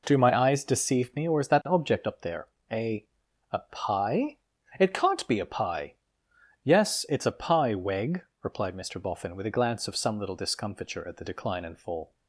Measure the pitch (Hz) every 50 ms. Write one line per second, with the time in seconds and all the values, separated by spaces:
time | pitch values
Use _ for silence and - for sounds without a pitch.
0 | _ - 147 135 127 123 - 120 127 135 143 139 - - 135 - - - 135 123
1 | 127 - _ 147 160 170 160 151 139 - 151 147 - 143 185 175 147 - 110 -
2 | - 110 - _ - 85 85 85 - _ _ _ _ _ 117 110 113 113 110 104
3 | _ _ _ _ _ _ _ _ _ _ - 104 - _ - - - - 104 98
4 | 101 107 143 208 277 302 - _ _ _ _ _ _ _ - - 190 190 190 -
5 | - 381 392 - - - 117 101 175 - - - 110 90 85 76 73 73 _ _
6 | _ _ _ _ _ _ _ _ _ _ _ _ _ 131 160 208 214 - - -
7 | - - 143 123 - 120 - - - - 165 160 143 120 107 92 90 98 95 95
8 | 110 143 180 180 - _ _ _ - - _ - 104 92 90 95 92 - - -
9 | 101 95 85 - - 92 87 98 98 107 98 123 120 117 117 101 - - 101 -
10 | - 123 107 104 101 95 95 - 95 - - - 107 104 98 - 95 - - 90
11 | - 90 - - 98 - 90 - - 113 92 90 87 82 85 _ _ - 85 82
12 | 80 _ _ _ _